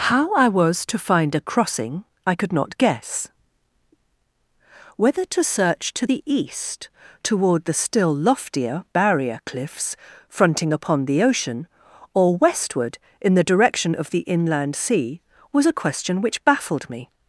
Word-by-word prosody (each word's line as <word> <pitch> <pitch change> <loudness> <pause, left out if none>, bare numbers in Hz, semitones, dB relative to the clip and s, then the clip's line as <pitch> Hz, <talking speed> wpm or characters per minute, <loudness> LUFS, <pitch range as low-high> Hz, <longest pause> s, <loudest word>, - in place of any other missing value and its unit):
How 260 - +3
I 260 -7 +6
was 175 -4 +2
to 230 - -2
find 165 -8 +1
a - - +2
crossing 175 - -2 0.2
I 185 - +3
could 195 +2 -3
not 145 -6 -2
guess. 255 - 0 1.7
Whether 285 - +2
to 365 -1 0
search 190 - 0
to 245 - -2
the 260 0 -1
east 285 +1 -4 0.3
toward 190 -6 +1
the 165 - -1
still 175 - +2
loftier 150 - -1
barrier 160 - +2
cliffs 135 +4 -5 0.3
fronting 165 -5 +2
upon 150 -2 -1
the 140 +8 +1
ocean, 165 - 0 0.4
or 180 -2 +4
westward 135 - 0 0.2
in 195 -2 +3
the 175 - +5
direction 185 -4 +3
of 160 -2 -7
the 175 - -2
inland 155 -5 -1
sea 160 - -1 0.3
was 285 +1 +4
a 330 - +4
question 180 - -3
which 235 - -2
baffled 185 - +1
me. 120 +1 -12
180 Hz, 145 wpm, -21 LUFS, 150-230 Hz, 1.7 s, I